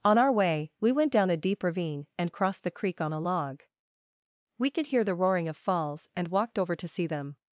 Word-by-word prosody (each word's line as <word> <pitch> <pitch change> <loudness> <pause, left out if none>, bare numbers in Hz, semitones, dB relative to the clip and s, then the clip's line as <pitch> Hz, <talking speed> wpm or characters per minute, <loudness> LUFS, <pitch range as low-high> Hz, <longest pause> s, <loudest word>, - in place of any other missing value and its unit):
On 210 +2 +7
our 260 +3 +7
way, 165 - +2
we 225 +2 +4
went 300 +2 +3
down 205 -6 +5
a 170 - +2
deep 190 +5 -1
ravine 165 -5 -2
and 175 -2 -2
crossed 190 0 -1
the 180 - -1
creek 180 -1 -4
on 155 -1 -1
a 155 - -3
log. 160 -5 -2 1.0
We 260 +3 +2
could 315 +2 -2
hear 255 -6 +2
the 195 -3 0
roaring 185 -2 +2
of 155 - -7
falls 160 -5 -2
and 180 -1 -2
walked 210 +5 0
over 180 -2 +1
to 170 +1 -7
see 170 +2 -2
them. 145 -3 -6
180 Hz, 230 wpm, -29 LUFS, 160-205 Hz, 1.0 s, On